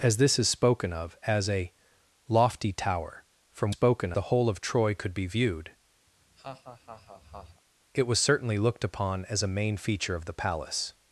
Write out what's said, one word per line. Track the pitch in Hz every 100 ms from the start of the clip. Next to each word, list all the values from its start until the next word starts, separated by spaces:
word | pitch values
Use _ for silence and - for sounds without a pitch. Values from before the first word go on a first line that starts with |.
As | 123 107
this | 139 -
is | 110
spoken | - 123 123 95
of | 82 82 - -
as | 107 98
a" | 98 90 _ _ _ _ _ -
lofty' | 113 120 - 107 90
tower, | 101 87 80 - _ _ _
from | - 104
spoken | 101 123 120 92
the | 87
whole | - 123 117
of | 98
Troy | - 123 107
could | 104 101
be | 90 92
viewed, | 110 123 82 80 - _ _ _ _ _ _ 135 127 131 117 - 110 95 98 - 101 95 - _ _ _
it | - 123
was | 113
certainly | - 143 120 104
looked | 113 -
upon | 98 - 98 95
as | 92 104
a | 98
main | 95 107 104
feature | - 98 -
of | 87
the | 82
palace. | - 98 80 67 - - - _